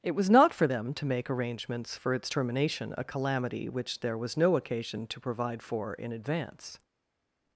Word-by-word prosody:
It - - -1
was 200 0 +2
not 280 +8 +11
for 165 - +3
them 130 -1 -1
to 150 - -6
make 125 -2 -1
arrangements 120 -2 -4
for 130 0 -1
its 130 - -4
termination 135 +2 -1
a - - -4
calamity 135 -3 -2
which 125 -1 -5
there 115 -2 -2
was 120 +4 -5
no 170 +2 +5
occasion 115 -3 -5
to 110 +2 -8
provide 120 -2 -4
for 110 -3 -5
in 120 -1 -8
advance. 140 +5 -6
125 Hz, 185 wpm, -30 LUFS, 120-140 Hz, -, not